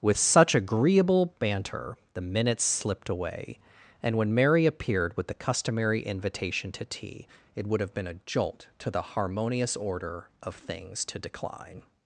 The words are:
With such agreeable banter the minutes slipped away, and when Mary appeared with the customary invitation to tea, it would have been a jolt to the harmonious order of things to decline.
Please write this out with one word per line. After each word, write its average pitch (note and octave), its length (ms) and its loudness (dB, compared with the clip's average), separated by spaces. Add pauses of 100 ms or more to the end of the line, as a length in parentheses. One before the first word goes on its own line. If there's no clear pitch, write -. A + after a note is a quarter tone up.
With G#2 160 4
such - 400 6
agreeable F3 840 4
banter G2 580 -2 (160)
the F#2 80 -6
minutes A2 420 0
slipped - 460 -2
away, F2 480 -6 (460)
and A2+ 120 2
when A2 200 2
Mary D3+ 320 6
appeared F#2 500 0
with F2+ 100 -4
the - 60 -8
customary A2+ 720 0
invitation G2 680 -4
to - 120 -10
tea, - 420 -14 (280)
it G2+ 100 -6
would G#2+ 160 0
have F#2+ 140 -4
been F#2+ 120 -4
a F2 200 -10
jolt - 400 -2 (100)
to - 140 -6
the F2+ 100 -2
harmonious A2 760 -2
order F2 540 -6 (140)
of - 120 -8
things - 500 -10
to - 120 -10
decline. - 640 -12 (240)